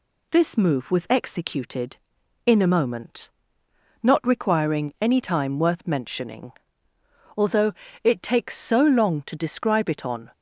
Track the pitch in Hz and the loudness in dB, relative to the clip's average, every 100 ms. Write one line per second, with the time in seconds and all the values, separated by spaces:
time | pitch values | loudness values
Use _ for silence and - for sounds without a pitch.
0 | _ _ _ 330 320 - 185 135 - 180 | _ _ _ 2 2 2 2 0 0 -2
1 | - 269 - - - 147 120 131 123 - | 0 -2 -2 -8 -6 -8 -6 -6 -8 -10
2 | _ _ _ _ - 220 185 175 127 117 | _ _ _ _ 2 4 4 2 0 -4
3 | - - - _ _ _ _ _ _ _ | -10 -16 -18 _ _ _ _ _ _ _
4 | 226 269 233 247 - 165 151 151 147 _ | 2 2 2 0 2 0 2 -2 -4 _
5 | 233 254 - 165 139 139 165 175 185 143 | 0 0 0 -2 -2 0 0 0 -4 -4
6 | 117 - 120 113 123 - _ _ _ _ | -4 -8 -10 -10 -18 -20 _ _ _ _
7 | _ _ _ - 208 220 214 - - - | _ _ _ -2 0 2 0 -2 -20 -2
8 | 226 214 - 247 - - - 233 302 254 | 0 0 0 -2 -2 -10 0 2 4 4
9 | 208 151 - 156 160 - 220 214 180 151 | 2 0 -6 -8 -6 -4 0 0 -2 -4
10 | 127 117 113 _ | -6 -8 -10 _